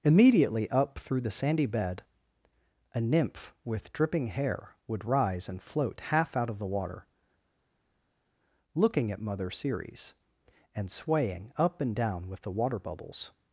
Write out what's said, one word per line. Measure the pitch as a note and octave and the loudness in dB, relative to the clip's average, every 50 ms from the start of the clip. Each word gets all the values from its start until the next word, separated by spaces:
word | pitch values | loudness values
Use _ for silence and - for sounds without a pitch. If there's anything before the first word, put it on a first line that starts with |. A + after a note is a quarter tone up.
| - | 6
Immediately | D3+ D#3 F#3 A#3+ C4 A#3 F#3 C3+ A2+ A2+ A2+ A2 - | 6 8 10 10 10 8 8 4 4 2 -2 -2 2
up | - C3 C#3 - - | 2 2 2 2 -4
through | - - - C3+ B2+ | -16 -6 -2 -2 -2
the | B2 A2 | 0 -2
sandy | - - C3+ C#3+ D#3+ D#3 D3 | -2 0 0 0 2 2 0
bed | A2+ A2 A2 G2 F2+ F#2 - - _ _ _ _ _ _ _ _ _ _ _ _ _ _ _ _ _ - | 0 0 -2 -2 -2 -4 -8 -12 _ _ _ _ _ _ _ _ _ _ _ _ _ _ _ _ _ -4
a | A#2+ | -2
nymph | A#2 A2+ C#3+ E3 C#3+ - - - - - _ _ _ | 0 2 4 2 2 0 -4 -12 -20 -20 _ _ _
with | A#2+ A2+ G#2+ - - - | -6 -6 -6 -6 -10 -2
dripping | - D#3 D#3+ - E3 C3 | -2 0 0 0 -2 -2
hair | A2 F2+ C#3 C#3+ B2+ F2 - - - - _ _ | -2 -4 -4 -2 -2 -4 -4 -8 -16 -20 _ _
would | - A2 G2+ G2 | -6 -6 -6 -2
rise | A2+ C3 C#3 B2 G2 F#2 F2+ - - | 0 2 2 2 2 0 -4 -6 -8
and | F#2 F#2 | -10 -12
float | - - - D#3 C#3 G#2 - - - | -12 -6 -2 -2 -2 -2 -4 -8 -4
half | - D3+ D#3+ D#3+ - - | 0 0 0 0 0 -2
out | B2+ A#2+ A#2 | -4 -2 -2
of | G#2+ G2+ | -4 -6
the | G#2 | -6
water, | F#2+ G2 G2+ F#2+ F2 F#2 F2+ - _ _ _ _ _ _ _ _ _ _ _ _ _ _ _ _ _ _ _ _ _ _ _ _ _ _ _ _ _ _ _ _ _ _ | -4 -2 -2 -4 -4 -8 -12 -16 _ _ _ _ _ _ _ _ _ _ _ _ _ _ _ _ _ _ _ _ _ _ _ _ _ _ _ _ _ _ _ _ _ _
looking | D3 G3+ A3+ - C#3+ A#2+ G#2+ | 2 2 4 4 2 0 0
at | G2 - | -4 -4
Mother | A2 G#2+ G2+ F#2+ F#2+ F2+ | -4 -6 -4 -4 -4 -4
Ceres, | - - - C#3 A#2+ - - - - - - - - _ _ _ _ _ _ _ _ _ _ _ _ | -4 -4 -4 -2 -4 -4 -6 -10 -12 -14 -16 -16 -18 _ _ _ _ _ _ _ _ _ _ _ _
and | A2 G2+ F2+ | -6 -4 -4
swaying | - - - D#3 D#3+ D#3 C3 G2+ F2+ F2 G2 B2 - | -4 -6 0 0 0 2 2 0 -4 -6 -10 -10 -2
up | - D#3+ F3+ - - | 0 0 0 0 -2
and | C#3+ B2 G#2 | -4 -2 0
down | A#2+ A#2 A2 F#2+ F2 F2+ F#2 | 0 0 0 -2 -4 -6 -8
with | F#2+ - | -10 -8
the | - G#2 | -8 -6
water | F#2 G#2 A#2 C3 A#2 G2 | -2 -2 -2 -2 -2 -4
bubbles. | - F2+ E2 - - - - - - - _ _ _ _ | -6 -8 -8 -8 -10 -10 -10 -10 -10 -10 _ _ _ _